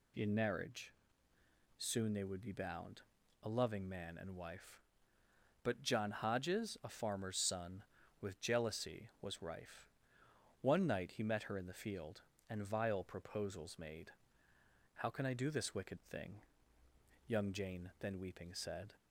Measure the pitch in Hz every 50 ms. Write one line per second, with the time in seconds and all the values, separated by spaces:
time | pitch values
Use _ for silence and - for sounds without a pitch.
0 | _ _ - 120 110 101 104 107 110 107 92 - - - 120 - - - - _
1 | _ _ _ _ _ _ _ _ - _ _ _ _ _ - - - - - 120
2 | 110 110 104 101 98 95 98 95 95 98 92 - 95 90 85 85 90 90 - -
3 | - _ _ _ _ _ _ _ - 110 110 120 123 117 110 101 95 92 92 90
4 | 85 82 85 87 92 95 95 90 85 85 87 - - - - - _ _ _ _
5 | _ _ _ _ _ _ _ - - - _ _ _ 120 120 - 139 - 127 110
6 | 107 104 104 - - 110 117 127 135 165 185 220 233 202 - - - 123 - -
7 | - 107 101 98 98 92 92 - - - 98 90 87 87 92 98 - _ - -
8 | - - _ _ - 101 95 _ - - 117 120 117 113 - - - - 80 -
9 | 107 110 - _ - 101 95 - 80 82 82 - - - - - - - _ _
10 | _ _ - - - - - - - - - _ - 127 147 190 196 151 107 95
11 | 90 90 - - 110 107 110 107 - - 104 98 90 90 87 - - 110 98 90
12 | 78 78 - - - - _ - _ - 117 107 101 101 107 107 113 117 104 95
13 | 90 - - 110 - - - 107 104 98 101 95 92 85 - - 82 78 78 80
14 | - - - _ - _ _ - - - - - - - _ _ - _ _ -
15 | - 117 - - 135 131 127 120 131 147 156 120 - - - 101 95 - 98 87
16 | - - - - 80 87 104 107 - - _ _ - _ - - - - _ -
17 | - - - - _ - 117 107 101 98 95 101 98 92 92 87 87 90 - -
18 | - 104 98 90 95 92 - - 87 87 95 - - - 80 82 92 107 - _
19 | _ _